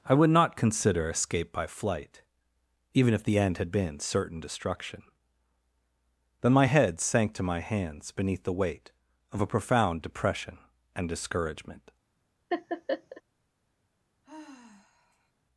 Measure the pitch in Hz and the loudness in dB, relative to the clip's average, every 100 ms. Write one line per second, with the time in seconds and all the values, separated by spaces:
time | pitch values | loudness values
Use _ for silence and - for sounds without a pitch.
0 | - 139 160 165 165 - 113 104 107 85 | 4 6 6 6 4 2 0 2 2 2
1 | 80 82 - 85 82 - 80 - 107 80 | -2 -4 -2 -2 -4 -6 -8 -6 -4 -4
2 | 71 - _ _ _ _ _ _ _ 135 | -8 -20 _ _ _ _ _ _ _ 2
3 | 123 107 - 104 98 87 85 104 90 73 | 4 2 2 2 2 0 -2 -2 -2 -6
4 | - 98 87 80 76 - 95 87 - - | -2 -2 -2 -8 -10 -8 -8 -6 -10 -14
5 | - _ _ _ _ _ _ _ _ _ | -20 _ _ _ _ _ _ _ _ _
6 | _ _ _ _ 123 135 131 147 107 85 | _ _ _ _ 4 6 6 4 4 0
7 | - 120 107 - 92 85 - 104 85 73 | -2 0 0 -2 -4 -4 -4 -4 -4 -8
8 | - - 95 92 - 90 90 - - _ | -12 -4 -2 -2 -4 -2 -2 -4 -18 _
9 | _ _ _ 101 101 110 - 123 101 82 | _ _ _ -4 -2 -2 2 2 2 -2
10 | - - 104 90 - - _ _ _ - | -8 -2 -2 -2 -10 -18 _ _ _ -8
11 | 87 82 - 90 80 78 - 80 _ _ | -6 -6 -6 -6 -6 -8 -16 -20 _ _
12 | _ _ _ _ _ 349 _ 339 - - | _ _ _ _ _ -8 _ -12 -8 -10
13 | _ - _ _ _ _ _ _ _ _ | _ -20 _ _ _ _ _ _ _ _
14 | _ _ _ 311 294 262 233 202 _ _ | _ _ _ -20 -20 -20 -20 -20 _ _
15 | _ _ _ _ _ | _ _ _ _ _